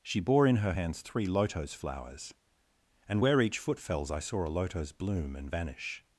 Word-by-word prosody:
"She - - -1
bore 140 +2 +6
in 125 -2 +6
her 100 -3 +1
hands 85 -3 -3
three 115 -5 -3
lotos 95 -5 0
flowers, 65 +2 -9 0.7
and 105 +2 +1
where 135 +2 +6
each 110 -3 +2
foot - - -2
fells 70 0 -4
I 75 - -2
saw 90 +2 -3
a - - -3
lotos 80 -3 -3
bloom 85 -5 -4
and 70 0 -10
vanish." 85 0 -6
90 Hz, 195 wpm, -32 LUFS, 75-105 Hz, 0.7 s, bore